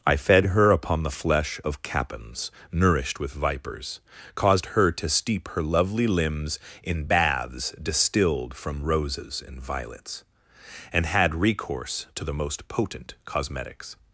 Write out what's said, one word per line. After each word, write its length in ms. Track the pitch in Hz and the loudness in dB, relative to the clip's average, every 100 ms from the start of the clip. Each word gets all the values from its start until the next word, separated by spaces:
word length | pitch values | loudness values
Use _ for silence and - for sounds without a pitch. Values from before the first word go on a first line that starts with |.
I 120 | - 73 | 2 2
fed 280 | - 92 95 | 6 6 6
her 240 | 101 104 | 6 6
upon 320 | 87 - 80 | 6 2 -2
the 80 | 78 | -2
flesh 500 | - 82 76 76 - | -4 2 2 0 -4
of 200 | 78 71 | -6 -6
capons, 680 | - 71 64 57 57 60 - - - | -4 -4 -4 -8 -12 -12 -12 -14 -6
nourished 480 | 82 92 76 62 - | 4 4 4 0 -4
with 120 | 69 | -6
vipers; 680 | 73 73 69 - - - - _ - - | -2 -2 -2 -8 -10 -12 -14 _ -20 -14
caused 340 | - 101 95 - | 0 4 4 2
her 240 | - 92 | 4 4
to 140 | 85 98 | 2 -2
steep 420 | - - 101 - | 0 0 -4 -2
her 120 | 92 | -4
lovely 460 | 78 82 95 110 117 | 2 2 2 2 2
limbs 500 | 90 78 76 76 - - - | 2 0 -2 -4 -6 -12 -14
in 220 | - 80 | -6 -4
baths 680 | 73 87 80 65 62 62 - - | 2 2 4 0 -4 -8 -10 -6
distilled 720 | - - - 107 90 69 64 | -4 0 2 4 2 2 -4
from 300 | - - 71 | -8 -6 -4
roses 600 | 73 80 73 - - - | 0 0 0 -6 -8 -12
and 160 | - 65 | -10 -14
violets; 640 | 67 67 57 - - - _ _ _ _ - - - | -8 -8 -8 -14 -14 -16 _ _ _ _ -18 -18 -2
and 120 | 85 | -2
had 300 | 80 101 85 | 2 2 2
recourse 720 | 80 104 107 - 67 60 - - | 4 2 0 -4 -8 -6 -10 -8
to 80 | - | -8
the 100 | 76 | -6
most 340 | 73 73 - - | -4 -4 -6 -4
potent 480 | - 104 - - - | -2 -2 -4 -14 -18
cosmetics. 720 | - 76 76 65 58 - - - _ | -6 -4 -4 -8 -10 -14 -18 -18 _